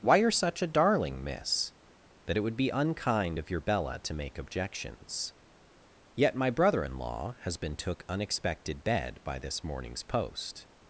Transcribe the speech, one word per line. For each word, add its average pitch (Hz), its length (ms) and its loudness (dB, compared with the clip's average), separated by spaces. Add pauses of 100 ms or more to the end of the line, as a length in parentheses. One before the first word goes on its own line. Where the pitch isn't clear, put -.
"Why, 139 160 8
you're 226 140 6
such - 320 0
a 175 40 0
darling, 156 560 4
Miss, - 500 -2 (520)
that 85 100 0
it 104 40 4
would 110 180 0
be 131 120 4
unkind 117 720 2
of 80 120 -6
your 85 100 0
Bella 78 400 0
to - 140 -8
make 73 240 -6
objections. - 960 -6 (840)
Yet 131 200 4
my 131 140 2
brother 147 360 4
in 65 140 -6
law 62 440 -4
has 85 160 -4
been 76 180 -4
took - 320 -6
unexpected 87 800 -4
bed 71 400 -2
by 67 140 -6
this 67 260 -6
morning's 65 380 -6
post. - 640 -6 (240)